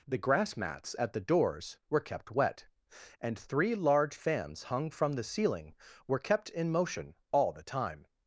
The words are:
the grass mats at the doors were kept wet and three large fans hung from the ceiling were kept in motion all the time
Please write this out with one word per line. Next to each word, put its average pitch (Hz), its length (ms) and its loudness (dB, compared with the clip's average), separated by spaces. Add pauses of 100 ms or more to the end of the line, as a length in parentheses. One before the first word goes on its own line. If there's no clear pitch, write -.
the 131 100 -2
grass 139 400 2
mats 80 420 -6
at 117 140 0
the 107 80 -2
doors 98 580 2 (100)
were 147 120 2
kept - 300 -10
wet 117 360 0 (540)
and 113 180 -4
three 185 360 0
large 147 420 2
fans 95 480 -2
hung 147 280 -4
from 147 220 0
the 123 120 -4
ceiling 92 520 -4 (300)
were 131 120 0
kept 214 320 0
in 165 220 -2
motion 160 440 -2 (160)
all 127 200 4
the 76 120 -14
time 90 420 -6 (220)